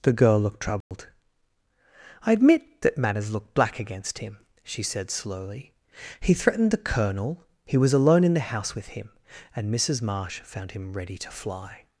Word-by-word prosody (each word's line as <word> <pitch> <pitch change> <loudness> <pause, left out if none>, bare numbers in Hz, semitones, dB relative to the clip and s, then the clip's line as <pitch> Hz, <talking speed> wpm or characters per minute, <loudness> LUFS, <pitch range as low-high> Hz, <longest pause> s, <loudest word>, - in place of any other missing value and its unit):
The 135 - +5
girl 115 -3 +6
looked 105 0 -3
troubled. 105 -2 -7 1.1
"I 225 - +2
admit 310 +6 +5
that - - +2
matters 105 -4 -1
look 105 0 -7
black - - +2
against 95 -3 -7
him," 105 - -12 0.2
she - - -8
said - - -4
slowly. 100 +6 -8 0.5
"He 185 - +4
threatened 225 +3 +2
the 225 - +3
Colonel; 110 - -3 0.2
he 135 - +1
was 135 +1 +4
alone 155 +6 +7
in 175 -1 +5
the 150 -8 -1
house 110 -3 -4
with - - -10
him, - - -12 0.4
and 110 -3 -5
Missus 120 +4 0
Marsh 100 -5 -5
found 95 0 -12
him 95 -2 -11
ready 95 -1 -9
to - - -9
fly. 95 +1 -11
110 Hz, 175 wpm, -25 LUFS, 100-155 Hz, 1.1 s, alone